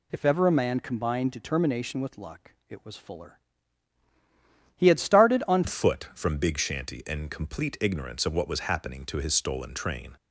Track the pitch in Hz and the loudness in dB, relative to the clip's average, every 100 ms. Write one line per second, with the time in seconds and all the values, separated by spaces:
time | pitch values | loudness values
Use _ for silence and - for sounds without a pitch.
0 | _ - 147 156 185 156 123 123 - 117 | _ 0 0 4 4 4 2 -2 -2 -2
1 | 117 123 127 123 - 160 165 120 120 135 | 0 0 -2 -4 -2 0 2 0 -4 -6
2 | 135 - 90 78 _ _ _ 104 110 - | -8 -8 -14 -14 _ _ _ -16 -14 -18
3 | - 85 80 _ _ _ _ _ _ _ | -14 -14 -16 _ _ _ _ _ _ _
4 | _ _ _ _ _ _ _ _ 180 165 | _ _ _ _ _ _ _ _ 6 6
5 | - 202 226 247 - 185 175 - 95 65 | 6 8 8 4 2 2 2 2 2 2
6 | - - 85 73 85 76 - 69 65 62 | -10 -4 -2 0 0 0 -4 -6 -8 -12
7 | - 76 76 - 78 - 78 - 104 85 | -8 -8 -8 -8 -6 -4 -6 -2 -2 -2
8 | 64 60 - 80 78 76 - 87 - 65 | -6 -4 -2 -2 -2 -4 -4 -4 -4 -10
9 | 69 73 76 - - 65 60 - 90 65 | -8 -4 -2 -2 -2 -6 -8 -6 -6 -6
10 | - - _ | -12 -20 _